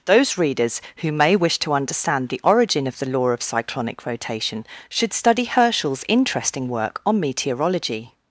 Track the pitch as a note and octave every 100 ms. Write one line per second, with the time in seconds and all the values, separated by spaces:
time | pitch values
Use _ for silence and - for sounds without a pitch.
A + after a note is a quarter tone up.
0 | - G#3+ C#4 - D#3 C3 A#2 - - -
1 | D#3+ D3+ D3+ G3 E3+ - D#3 C#3 C#3 -
2 | - C#3 B2+ C3 E3+ A3 A#3 D3+ C3+ -
3 | C3 C3 B2+ A#2+ - A#2 - C3+ A2+ A2
4 | - A#2 - A2 - A2+ - - - -
5 | A#3 - A#3 A#3 A#3 - A#3 A3+ D3+ C3+
6 | - A#3 C4 C3 - C#3 B2+ A#2+ G#2+ -
7 | G3+ G#3+ D3+ B2+ C#3+ B2 E3 F#3 - A2
8 | A#2 _ _